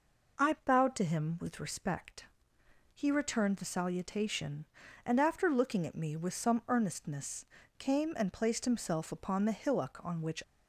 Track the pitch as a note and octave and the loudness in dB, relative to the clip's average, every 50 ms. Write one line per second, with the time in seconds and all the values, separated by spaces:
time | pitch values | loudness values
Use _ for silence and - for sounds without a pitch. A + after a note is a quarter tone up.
0 | _ _ _ _ _ _ _ - C4+ D4+ D#4 _ _ - C4 B3+ C4 C4 B3+ - | _ _ _ _ _ _ _ 2 4 4 4 _ _ 4 6 6 6 4 2 0
1 | G3+ D3+ E3+ D#3 D3+ D#3 E3+ E3+ E3+ E3 - - D3+ - - - _ G3+ E3+ - | 0 0 2 0 0 -2 -2 -4 -6 -8 -8 -8 -8 -8 -8 -6 _ -4 -4 -4
2 | - - _ - - - _ _ _ _ _ _ _ - - _ _ _ _ - | -8 -16 _ -20 -20 -20 _ _ _ _ _ _ _ -20 -20 _ _ _ _ -2
3 | - C#4+ C#4 D4 C#4 - - A3+ G#3 G3+ G3 - F#3 - - F#3 F3+ F3+ F3+ F3+ | 0 2 2 2 0 0 0 2 2 2 2 0 -4 -4 -2 -2 -2 0 -2 -4
4 | F3 - - G#3 G#3+ G#3 - - D3+ D3 C#3+ D3 D#3 _ _ - - - - - | -4 -4 -4 -2 -2 -2 -2 -4 -4 -6 -6 -8 -10 _ _ -20 -20 -20 -20 -10
5 | _ - A#3+ B3+ D4 D#4+ D#4+ - F#4+ F4 C#4+ A#3+ B3+ - - F#3+ E3 - - - | _ 2 4 4 4 4 2 2 2 4 4 4 2 2 0 -2 -2 -2 -4 -4
6 | D#3+ D3+ D3 D#3+ E3 F3+ - - - A#3 A#3 A#3+ - - B3 A#3+ A3 F3 - - | -4 -4 -4 -2 -4 -4 -4 0 2 2 2 2 2 0 0 2 2 0 -2 -6
7 | _ E3+ C#3+ C#3 C3+ - - - - _ - - - _ _ _ - C4+ C4+ C#4+ | _ -6 -6 -6 -6 -8 -10 -12 -14 _ -20 -20 -20 _ _ _ -2 0 0 0
8 | D#4 D#4+ E4 - G#3+ F3+ - - A3+ A3+ A3+ - - B3+ A#3+ - - - E3+ D#3+ | 0 -2 -2 -2 -2 -4 -2 0 0 0 0 0 0 0 0 0 0 -2 -2 -2
9 | - - - - - - F#3+ F#3+ G3+ A3 G#3 - - D4 B3+ F#3 C3 - - - | -2 -6 -10 -8 -4 -2 0 0 0 0 -2 0 0 0 0 0 0 -4 -8 -12
10 | - F3 E3+ E3 D#3 D#3+ E3 - - _ _ _ _ | -8 -6 -6 -4 -4 -4 -6 -6 -10 _ _ _ _